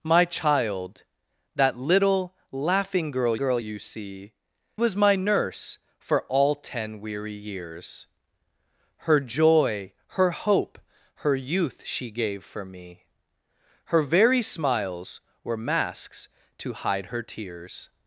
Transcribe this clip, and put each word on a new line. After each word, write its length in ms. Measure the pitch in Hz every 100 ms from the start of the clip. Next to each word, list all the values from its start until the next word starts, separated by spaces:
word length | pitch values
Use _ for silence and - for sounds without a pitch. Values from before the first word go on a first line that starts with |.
My 220 | 160 170
child, 760 | 175 - 156 143 113 95 92 - _ _ _ _ _
that 220 | 139 135 113
little, 580 | 135 185 196 190 180 _ _
laughing 600 | 135 151 190 196 185 160
girl 240 | 131 120 113
girl 220 | 135 123
you 200 | 107 104
see, 540 | - 110 101 95 101 _ _ _ _
Was 200 | - 233
my 220 | 190 202 196
nurse 640 | 190 202 101 - - - _ _
for 240 | - 143 -
all 260 | 135 139
ten 460 | 147 - 120 107 107
weary 320 | 107 104 107
years; 720 | 104 104 95 85 82 - - - _ _ _ _ _ _ _ _ _
Her 220 | - 151
joy, 760 | 131 117 160 160 131 104 95 _ _
her 220 | - 185
hope, 480 | 165 - 190 110 - _ _ _
her 200 | _ 147
youth 500 | 135 127 180 151 -
she 260 | - - 120
gave 340 | 107 107 101
for 180 | - 107
me; 440 | 95 92 90 87 _ _ _ _ _ _ _ _
Her 160 | - 165
very 400 | 143 170 226 254
smiles 800 | 208 - 147 117 98 87 95 - _ _
were 140 | - 113
masks 720 | 117 165 98 - - - - _ _ -
to 140 | 131
hide 340 | 113 110 98 98
her 160 | 120
tears. 680 | 113 - 98 87 90 - - _